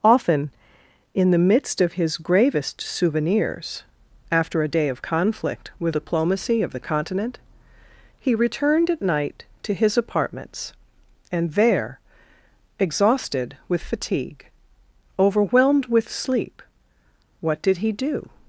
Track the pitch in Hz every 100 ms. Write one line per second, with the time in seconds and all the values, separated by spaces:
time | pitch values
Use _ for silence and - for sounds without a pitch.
0 | 214 247 - 151 143 _ _ _ _ _
1 | _ - 185 175 180 240 - - 175 -
2 | 165 - 160 185 269 156 - - - -
3 | 170 151 156 208 117 - - - - _
4 | _ - - 165 170 165 151 160 147 127
5 | - 165 190 220 147 120 - - 170 151
6 | - 160 165 190 - 233 165 131 - 151
7 | 151 185 226 - _ - _ - - -
8 | - _ - 220 233 - 285 311 339 330
9 | 190 151 147 - - - - 185 214 240
10 | 226 170 135 127 - - - - _ _
11 | _ _ _ 170 170 156 233 165 110 135
12 | _ _ _ _ _ _ _ - 180 -
13 | 202 262 - 131 127 147 _ 175 - 226
14 | - 170 127 143 - _ _ _ _ _
15 | _ - 196 202 208 247 269 285 247 233
16 | 226 - - 254 - - - _ _ _
17 | _ _ _ _ 160 156 196 180 220 208
18 | 269 294 - -